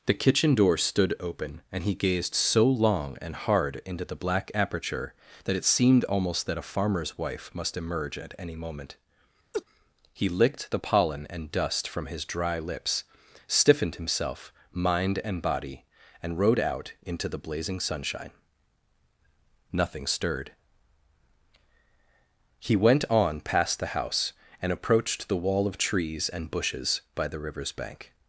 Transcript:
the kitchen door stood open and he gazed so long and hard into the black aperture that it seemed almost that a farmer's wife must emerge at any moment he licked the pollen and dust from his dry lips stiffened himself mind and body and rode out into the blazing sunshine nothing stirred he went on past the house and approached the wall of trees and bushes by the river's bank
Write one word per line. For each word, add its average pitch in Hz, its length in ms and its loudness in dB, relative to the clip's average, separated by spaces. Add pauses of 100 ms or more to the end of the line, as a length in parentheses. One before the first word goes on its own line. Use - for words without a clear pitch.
the 104 80 4
kitchen 135 400 4
door 95 220 6
stood 92 420 2
open 80 420 -8 (100)
and 90 120 -4
he 101 100 2
gazed 90 400 0
so - 320 4
long 107 560 2
and 82 140 -8
hard 78 500 0
into 90 180 -6
the 82 120 -6
black 92 400 -2
aperture 80 580 -2 (300)
that 95 140 0
it 85 80 -4
seemed 127 400 6
almost 92 400 0
that 85 120 -2
a 82 120 -8
farmer's 101 480 0
wife 71 360 -6
must 87 220 -4
emerge 82 420 -4
at - 220 -10
any 85 160 -8
moment 80 400 -8 (1160)
he 98 160 0
licked 107 440 0
the 107 80 -2
pollen 85 540 0
and 80 220 -10
dust - 360 -2
from 76 200 -8
his 78 180 -8
dry 85 340 -2
lips - 440 -6 (440)
stiffened - 480 4
himself - 560 -6 (200)
mind 90 520 2
and 92 180 -4
body 69 440 -4 (360)
and 85 160 -4
rode 110 220 6
out 69 320 -2 (100)
into 85 280 -4
the 80 80 -6
blazing 80 420 -4
sunshine - 520 -6 (1400)
nothing 80 340 -2
stirred 73 460 -2 (2000)
he - 180 2
went 120 340 6
on 85 300 4
past - 400 0
the 87 140 -4
house - 400 -2 (280)
and 90 120 0
approached - 560 0
the 95 80 2
wall 95 280 2
of 98 120 -4
trees 78 500 -2
and 82 240 -6
bushes 67 480 -2 (160)
by 78 120 -2
the 76 120 -6
river's 73 320 -6
bank - 400 -12 (180)